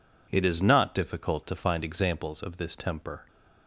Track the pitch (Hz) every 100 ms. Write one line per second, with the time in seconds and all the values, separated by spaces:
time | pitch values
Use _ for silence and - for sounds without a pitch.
0 | _ _ _ 95 90 82 98 135 95 -
1 | 82 - - 78 - 87 92 82 80 -
2 | 92 82 78 78 - 87 82 - - 80
3 | - - - _ _ _